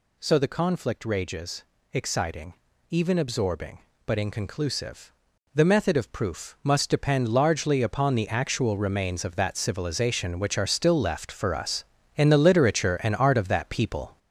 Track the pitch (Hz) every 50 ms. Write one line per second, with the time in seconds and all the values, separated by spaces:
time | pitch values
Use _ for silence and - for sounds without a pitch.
0 | _ _ _ _ - - 165 147 135 - - - 170 180 180 - - 127 107 _
1 | - 113 107 98 92 - - 82 82 87 - - _ _ _ _ _ _ - 139
2 | - - - 120 92 82 80 78 78 87 - _ _ _ _ _ _ _ 170 170
3 | 170 170 190 175 156 123 - - 101 92 85 78 78 73 - - _ _ _ _
4 | _ - 120 104 104 104 - 113 101 90 - - 151 135 - - - - - -
5 | - - _ _ _ _ _ _ _ _ _ 143 156 180 202 214 - 196 165 139
6 | 110 _ - - 117 92 80 - - - - _ _ 139 143 143 - - - -
7 | - 143 139 131 127 113 113 127 143 160 165 139 - 151 143 135 120 104 - -
8 | 139 143 135 113 107 - 113 117 139 - - - 135 113 104 98 104 98 98 101
9 | 95 90 90 87 - 92 85 - 98 90 - - - - 98 98 90 87 80 -
10 | 120 120 113 - - 90 87 87 101 98 - - 98 - - - - 170 175 156
11 | 110 85 78 - - - - - - 98 82 - - - - - - _ _ _
12 | _ _ _ - 147 151 151 143 147 180 190 180 139 104 - - - 95 90 87
13 | - 110 104 101 131 139 135 120 95 92 98 85 - _ - - 113 - - 78
14 | 64 - - _ _ _